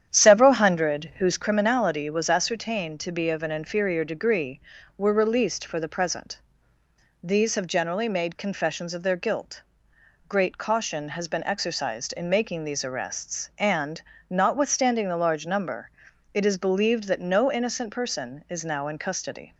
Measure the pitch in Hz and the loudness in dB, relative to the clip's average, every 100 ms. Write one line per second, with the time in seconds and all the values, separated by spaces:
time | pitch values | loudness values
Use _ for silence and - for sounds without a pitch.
0 | _ - 220 208 269 226 208 170 156 147 | _ 6 8 10 8 8 4 4 0 0
1 | 160 - 185 - - 208 208 254 196 151 | -6 0 0 0 0 2 2 2 0 -2
2 | 147 160 160 170 - 226 - 220 165 156 | -2 -2 2 2 2 -4 -4 -4 -4 -8
3 | 185 170 165 160 160 156 156 214 202 165 | -6 -2 0 0 -2 -4 -2 -2 0 0
4 | 160 156 226 202 131 135 - - - - | -2 -2 0 0 -2 -10 -20 -20 -20 -2
5 | 202 208 214 240 202 - - 165 196 - | 2 4 4 2 0 -2 -6 -6 -4 -2
6 | 208 - - - _ _ _ _ _ _ | -2 -2 -10 -20 _ _ _ _ _ _
7 | _ _ 170 202 220 220 175 180 170 185 | _ _ 0 2 2 0 0 0 0 -2
8 | 233 180 170 - 202 185 160 - 175 175 | -2 -2 -2 -4 -8 -2 -2 -2 -8 -4
9 | 185 180 226 156 - - _ _ _ _ | -2 0 0 -2 -4 -18 _ _ _ _
10 | _ _ _ 196 185 - - 220 214 156 | _ _ _ 2 2 -2 0 0 0 -6
11 | 147 165 165 165 - 202 175 - 135 113 | -6 -8 -4 -4 -2 -4 -4 -4 -4 -4
12 | - - 175 196 220 170 151 143 131 127 | -8 -8 0 0 0 -6 -4 -6 -4 -6
13 | 95 - - - - - 202 170 143 165 | -6 -8 -10 -12 -12 -2 0 0 -2 -8
14 | - - _ 185 196 226 285 - 254 233 | -14 -20 _ 2 2 2 0 2 2 2
15 | 196 170 170 156 165 202 160 113 - _ | 0 0 0 0 -2 -4 -4 -8 -12 _
16 | - _ _ 208 202 190 196 190 220 233 | -20 _ _ 0 0 0 0 2 2 0
17 | 202 180 180 190 262 240 240 - 226 247 | 0 -2 2 2 2 0 -4 -4 -6 -6
18 | 240 - 123 139 - 175 165 147 143 151 | -6 -6 -8 -12 -10 -8 -4 -4 -4 -6
19 | - 185 - - - | -6 -6 -8 -12 -16